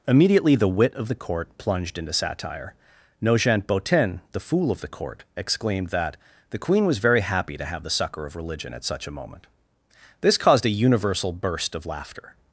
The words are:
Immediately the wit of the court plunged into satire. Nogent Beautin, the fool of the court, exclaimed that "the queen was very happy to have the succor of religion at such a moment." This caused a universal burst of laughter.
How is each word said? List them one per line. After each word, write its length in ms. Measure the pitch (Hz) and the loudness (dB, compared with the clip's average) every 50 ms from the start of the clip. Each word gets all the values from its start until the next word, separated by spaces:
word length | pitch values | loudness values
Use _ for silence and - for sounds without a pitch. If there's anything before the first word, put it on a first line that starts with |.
| _ | _
Immediately 480 | - 123 139 175 196 202 190 - 156 143 | 6 6 6 8 8 6 4 6 4 4
the 120 | 113 104 | 4 4
wit 280 | 95 92 95 113 127 - | 2 4 4 2 2 2
of 120 | - 113 | -6 -6
the 80 | 113 120 | -6 -6
court 420 | - - - 87 85 82 _ _ | -8 -4 -4 -4 -4 -4 _ _
plunged 400 | - - 107 95 90 90 85 - | -6 -4 -2 -2 -2 -4 -6 -6
into 160 | 87 80 80 78 | -8 -8 -4 -4
satire. 600 | - - 82 - - - 80 73 - - - - _ _ _ _ _ _ _ _ _ | -4 -4 -4 -6 -8 -10 -10 -10 -10 -12 -14 -18 _ _ _ _ _ _ _ _ _
Nogent 460 | 110 113 117 113 - 127 113 101 98 | 2 2 2 4 4 4 2 2 2
Beautin, 540 | - 101 98 - - 180 165 127 95 92 90 _ _ | 0 -2 -2 2 2 2 2 2 2 -2 -8 _ _
the 80 | - 98 | -8 -8
fool 320 | - - 160 180 180 135 | -4 -2 -2 0 2 0
of 100 | 92 80 | -2 -2
the 60 | - | -6
court, 360 | 71 - - 80 65 57 - - _ _ | -12 -10 -10 -10 -10 -10 -14 -20 _ _
exclaimed 520 | 87 90 - - - 113 110 98 95 92 87 | -10 -6 -6 -6 -4 -2 -2 -2 -2 -2 -2
that 280 | - 90 85 78 - _ _ _ _ _ _ _ | -2 -2 -2 -4 -6 _ _ _ _ _ _ _
"the 80 | - | -10
queen 280 | 113 - - 190 214 208 | -8 -2 0 2 2 4
was 120 | 185 143 | 2 0
very 240 | 101 107 117 120 117 | 2 4 4 4 4
happy 340 | 92 92 101 92 87 - 71 | 2 0 -2 -2 -2 -4 -8
to 100 | 71 73 | -8 -8
have 200 | 76 87 80 78 | -8 -8 -10 -8
the 60 | 82 | -6
succor 360 | - - 90 78 - 80 76 | -4 -4 -4 -4 -6 -10 -10
of 120 | 71 73 | -10 -8
religion 360 | 85 82 82 80 73 - 64 60 | -8 -8 -8 -8 -8 -10 -12 -12
at 120 | 60 - | -10 -8
such 220 | - 76 - - | -8 -8 -8 -8
a 40 | - | -12
moment." 360 | 73 71 64 52 - 87 - _ _ _ _ _ _ _ _ _ _ _ - - _ _ | -10 -12 -12 -14 -16 -20 -20 _ _ _ _ _ _ _ _ _ _ _ -20 -20 _ _
This 160 | - 190 214 | 2 2 2
caused 280 | - - 185 147 120 - | 4 6 6 6 6 4
a 40 | 117 | 0
universal 640 | 104 104 117 127 127 104 101 101 95 - - 95 85 | 2 4 4 4 4 4 2 0 -2 -2 -4 -4 -4
burst 420 | 90 - 95 82 80 - - - | -4 -4 -4 -4 -4 -6 -6 -6
of 100 | 82 80 | -8 -8
laughter. 500 | 82 78 73 73 - - - - - - _ _ _ | -8 -8 -8 -10 -12 -16 -20 -20 -20 -20 _ _ _